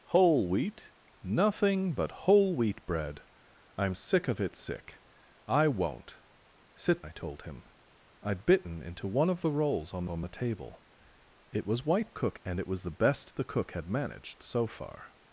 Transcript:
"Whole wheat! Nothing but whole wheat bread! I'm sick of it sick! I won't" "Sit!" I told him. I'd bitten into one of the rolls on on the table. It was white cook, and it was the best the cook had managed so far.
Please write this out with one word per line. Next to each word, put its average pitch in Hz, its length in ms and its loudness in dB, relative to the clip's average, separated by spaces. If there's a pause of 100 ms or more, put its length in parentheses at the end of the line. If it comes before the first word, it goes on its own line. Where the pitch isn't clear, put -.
"Whole 160 440 6
wheat! 127 420 0 (300)
Nothing 190 720 2
but 85 300 -4
whole 196 320 6
wheat 113 320 0
bread! 76 340 -2 (560)
I'm 98 160 0
sick - 340 0
of 107 140 0
it 92 140 -2
sick! - 420 -10 (500)
I 143 200 2
won't" 87 500 -2 (580)
"Sit!" - 280 0
I 78 80 -12
told 76 320 -8
him. - 260 -12 (540)
I'd 101 240 -4
bitten 85 380 2
into 87 240 -8
one 135 220 2
of 175 120 -2
the 160 100 2
rolls 143 400 0
on 90 160 -2
on 85 140 -4
the 80 80 -4
table. 101 560 -6 (680)
It - 140 -2
was 143 220 -2
white 202 280 0
cook, - 320 -2
and 90 160 -2
it - 80 -4
was 92 140 -4
the 87 100 -6
best - 460 0
the - 80 -2
cook - 260 -2
had 82 160 -6
managed - 540 -6
so 120 240 -2
far. - 500 -14 (160)